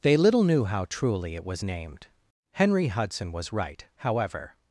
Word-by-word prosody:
They 145 0 +6
little 215 +7 +7
knew 160 - +4
how 95 -1 -3
truly 90 -4 -2
it 85 - -10
was 95 +1 -6
named. 85 -6 -8 0.5
Henry 195 -3 +4
Hudson 100 -7 -4
was 85 -2 -7
right, - - -5
however. - - -3
100 Hz, 165 wpm, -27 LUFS, -, 0.5 s, little